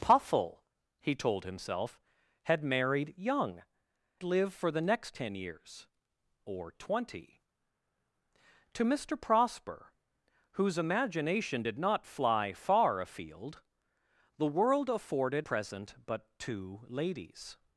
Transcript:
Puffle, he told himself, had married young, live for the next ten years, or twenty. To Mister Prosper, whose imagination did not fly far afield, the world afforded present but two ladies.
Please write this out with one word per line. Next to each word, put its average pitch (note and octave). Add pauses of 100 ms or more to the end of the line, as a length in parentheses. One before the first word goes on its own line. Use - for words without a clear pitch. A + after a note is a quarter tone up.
Puffle, C#3+ (360)
he D3
told G#2
himself, F#2+ (420)
had D#3+
married C3+
young, F#3 (600)
live F#3
for F3
the D#3
next G#3
ten G#2+
years, F2+ (560)
or F2+
twenty. - (1300)
To A#3
Mister C#4+
Prosper, - (580)
whose G3
imagination E3+
did A2
not F#3+
fly A2
far F3
afield, F2+ (760)
the D3+
world B3
afforded D3
present G#2 (100)
but -
two G2+
ladies. C3+ (180)